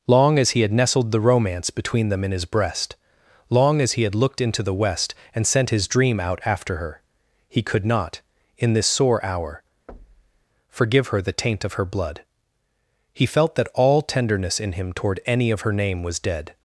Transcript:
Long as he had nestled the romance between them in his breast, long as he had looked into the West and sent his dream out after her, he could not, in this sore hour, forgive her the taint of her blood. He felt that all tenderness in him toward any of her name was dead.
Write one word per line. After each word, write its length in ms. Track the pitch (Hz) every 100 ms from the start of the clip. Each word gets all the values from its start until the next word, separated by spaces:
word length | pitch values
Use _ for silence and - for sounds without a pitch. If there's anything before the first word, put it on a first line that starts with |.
| -
Long 320 | 123 143 151
as 120 | 123
he 100 | 120
had 100 | 107
nestled 400 | 110 123 135 113
the 80 | 110
romance 500 | 113 123 104 90 -
between 400 | - - 120 107
them 140 | 95
in 80 | 98
his 140 | 95
breast, 500 | 87 110 92 - - - _ _ _ _ _
long 320 | 120 139 151
as 120 | 127
he 100 | -
had 120 | 107
looked 260 | 101 131 -
into 220 | 120 104
the 100 | 98
West 400 | 95 107 85 - - -
and 100 | 113
sent 240 | 107 135 127
his 180 | 110 92
dream 320 | 123 131 107
out 220 | 90 90
after 320 | 110 98 - 85
her, 240 | 82 - _ _ _ _ _
he 140 | 123
could 240 | 107 110
not, 360 | 101 113 85 - _ _ _ _
in 160 | 120
this 140 | 110 -
sore 360 | - 135 113
hour, 380 | 95 90 78 80 _ _ - - - _ _ _ _ _ _
forgive 400 | - 117 135 127
her 140 | 104
the 100 | 95
taint 320 | - 120 104
of 100 | 101
her 100 | -
blood. 380 | 92 101 82 - _ _ _ _ _ _ _ _ _
He 140 | - 127
felt 300 | 151 160 -
that 120 | 117
all 280 | - 131 147
tenderness 580 | 147 131 117 101 90 -
in 120 | 104
him 200 | 90 92
toward 280 | - 104 95 -
any 240 | 123 117
of 120 | 107
her 100 | 113
name 300 | 101 101 90
was 160 | 87 85
dead. 360 | 101 82 76 _ _